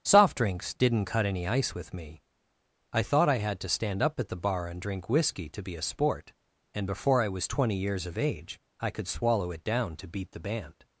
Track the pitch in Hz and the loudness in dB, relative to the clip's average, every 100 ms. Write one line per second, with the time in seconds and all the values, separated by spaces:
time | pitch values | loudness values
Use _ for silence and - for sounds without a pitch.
0 | - 202 196 - 110 90 - - 127 117 | 10 8 8 4 0 0 -8 0 2 4
1 | 98 113 101 95 87 123 101 87 - 90 | 2 0 0 0 0 0 -2 -6 -8 -10
2 | 80 80 _ _ _ _ _ _ _ 113 | -10 -14 _ _ _ _ _ _ _ -2
3 | - 143 165 127 104 98 - - 104 98 | 2 4 4 2 0 -4 -4 -2 -2 0
4 | 143 - 110 92 101 92 87 87 101 95 | 0 -2 -6 -2 -2 -2 -4 -6 -4 -4
5 | 85 135 160 - 80 - 92 82 - - | 0 2 2 -4 -8 -8 -8 -6 -8 0
6 | 147 78 - _ _ _ _ 104 95 98 | 0 0 -10 _ _ _ _ -6 -4 0
7 | - 131 107 95 - - 120 98 98 98 | 2 2 2 -2 -4 0 0 0 0 -2
8 | 85 85 147 78 85 - _ _ 110 - | -4 -2 -2 -4 -10 -16 _ _ -6 -4
9 | 92 - 117 110 87 82 - 120 101 82 | -6 -2 0 2 -2 -4 -2 -2 -2 -6
10 | 85 98 92 87 90 113 85 - _ _ | -8 -8 -8 -8 -6 -6 -8 -18 _ _